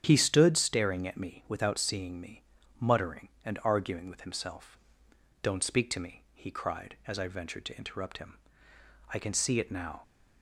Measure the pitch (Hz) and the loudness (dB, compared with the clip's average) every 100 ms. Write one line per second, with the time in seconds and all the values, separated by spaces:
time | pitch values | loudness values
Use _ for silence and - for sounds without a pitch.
0 | - 147 - 147 170 160 - 117 101 92 | 8 6 8 8 8 6 0 2 0 0
1 | 92 - 95 - - 107 104 101 - 104 | -4 -6 -10 -10 -10 0 0 0 -2 -4
2 | 90 90 87 - _ - - - 117 117 | -6 -10 -12 -18 _ -20 -20 -4 2 4
3 | 87 80 - _ 113 101 113 104 95 87 | 2 -8 -18 _ -8 -2 2 2 2 -6
4 | 90 90 92 - 90 82 - - _ - | -8 -12 -10 -8 -8 -12 -20 -20 _ -20
5 | - - _ _ 110 95 - 127 117 - | -20 -20 _ _ -4 -2 0 0 0 -6
6 | 87 - _ - 98 - 90 82 101 - | -8 -14 _ -14 -10 -4 -4 -4 -10 -14
7 | - 98 92 95 82 - - - - - | -8 -6 -6 -6 -8 -10 -12 -12 -10 -8
8 | 92 - 87 - _ _ - - - - | -8 -10 -14 -18 _ _ -20 -20 -20 -20
9 | - - 107 95 - 120 - 92 82 71 | -8 -6 -2 -2 0 0 0 -6 -8 -10
10 | - _ _ _ | -16 _ _ _